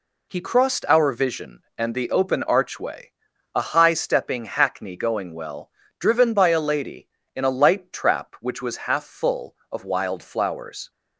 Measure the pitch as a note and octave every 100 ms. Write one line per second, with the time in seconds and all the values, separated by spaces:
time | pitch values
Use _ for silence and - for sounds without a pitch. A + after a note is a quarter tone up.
0 | _ _ _ F3+ F3 A#3+ C4 - - D#3+
1 | D3 A#2+ C3 A2 D2+ A#1+ _ - A#2 A#2+
2 | B2 D3+ F#3+ D3 - B2 C3+ - F2 G1+
3 | - _ _ _ _ A#2+ A2+ E3 E3 E3
4 | - C#3+ - B2+ A2 - C#3 - G#2 F2+
5 | A#2 G#2+ F#2 D#2+ D#2 D2 D#2+ _ _ _
6 | G3 A#3 A#3+ G3+ F3 E3 D3+ D3+ G#2 C2
7 | _ _ _ C3 C3+ C3 D3 G3 _ -
8 | B2 D2 - - B2 A#2+ B2 A2 - C#3+
9 | - - D3+ D#2+ C2 _ _ G#2+ G2 F#2
10 | F#2+ F#2 - A2+ G2+ D#2 G#1+ - - _
11 | _